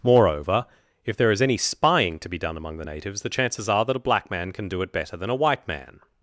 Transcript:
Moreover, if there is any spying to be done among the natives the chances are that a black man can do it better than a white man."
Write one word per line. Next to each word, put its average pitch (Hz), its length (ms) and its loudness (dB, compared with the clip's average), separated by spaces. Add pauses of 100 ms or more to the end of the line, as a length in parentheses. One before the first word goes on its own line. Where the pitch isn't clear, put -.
Moreover, 104 600 4 (400)
if 107 100 -4
there 117 160 4
is 101 100 2
any 131 160 2
spying 120 600 0
to - 100 -12
be 85 80 -6
done 82 200 -6
among 80 200 -10
the 80 80 -10
natives 80 380 -10
the - 80 -8
chances 120 380 -2
are 104 180 2
that 131 100 0
a 131 100 -8
black 117 260 0
man 90 200 -4
can 101 180 -8
do 90 120 -4
it 95 120 -4
better 80 240 -4
than 92 120 -6
a 123 60 0
white 143 320 0
man." 69 320 -10 (240)